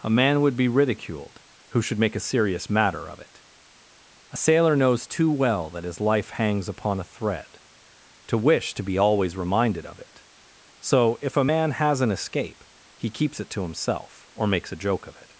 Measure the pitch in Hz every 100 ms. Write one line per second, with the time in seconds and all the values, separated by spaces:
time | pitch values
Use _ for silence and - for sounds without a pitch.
0 | 110 113 135 147 143 123 127 123 139 104
1 | - 78 71 - - - - 117 113 107
2 | 110 107 - 127 104 87 - 104 104 85
3 | 80 82 - - - - _ - - -
4 | - - - - - 160 165 143 131 120
5 | - - 160 143 131 98 78 85 87 85
6 | 107 110 - - 107 104 90 - 107 98
7 | 87 - 110 82 - - - - _ -
8 | - - - 113 120 156 - - 98 92
9 | 104 104 92 90 90 101 120 87 78 -
10 | - - - - - - - - - 131
11 | 117 117 143 - 135 160 160 131 151 139
12 | 123 95 - 147 90 - - - - -
13 | 113 - 151 - 95 - 87 80 - 95
14 | - - - - 104 95 - 80 98 92
15 | - - -